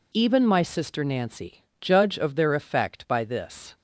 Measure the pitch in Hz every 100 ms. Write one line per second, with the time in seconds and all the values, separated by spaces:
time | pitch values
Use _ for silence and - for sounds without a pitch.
0 | _ 214 226 262 240 185 170 - 151 -
1 | 143 131 117 - 87 _ _ _ - 185
2 | 208 - 160 139 156 147 - 135 104 -
3 | - 120 110 120 82 - - -